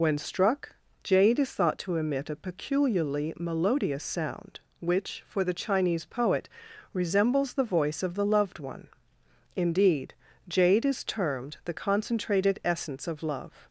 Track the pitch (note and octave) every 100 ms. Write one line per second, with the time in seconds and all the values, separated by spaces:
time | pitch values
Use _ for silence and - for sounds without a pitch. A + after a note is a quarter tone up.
0 | D#3+ D3 - - F#3+ C#4+ - _ _ _
1 | - F#3+ G3+ A#3+ C4+ - E3+ - - E3
2 | D#3 C3+ C#3+ D3+ F#3 - - C#4 C#4+ G3
3 | D3+ D3 D3+ - E3+ E3 F#3 C#4 F3+ C#3+
4 | - F3+ D3+ G1+ - - _ _ E3+ F3
5 | - - _ - F3+ F3 - G3 F3+ E3
6 | - - A#3 C#3+ - - - - - F#3+
7 | F3 G3 A3+ C#4 C#4 - A#3+ F3 D3 -
8 | F#3 F3 G3+ G#3 G3+ - C3+ A2 - _
9 | _ _ _ _ _ - F3 E3+ G3 D3+
10 | C3 - _ _ - - F3+ G#3 C#4 C4+
11 | - A3 E3 C3 C3+ - - D#3+ - G3+
12 | - A#3 - G3 G3 F#3+ F3 E3+ - C3+
13 | - D3+ D#3 C3+ - - -